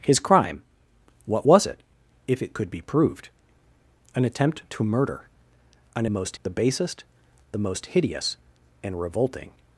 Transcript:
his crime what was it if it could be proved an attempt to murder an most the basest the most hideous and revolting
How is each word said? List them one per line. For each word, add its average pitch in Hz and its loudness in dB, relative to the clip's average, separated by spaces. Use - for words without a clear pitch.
his 139 4
crime 98 2
what 104 0
was 180 8
it - -10
if 127 -2
it 95 -8
could 95 -6
be 85 -10
proved - 0
an 127 2
attempt 139 0
to - -4
murder 113 -2
an 117 0
most 98 -4
the 95 -6
basest 131 -2
the 107 -6
most 101 -4
hideous 117 -2
and 92 -6
revolting 87 -4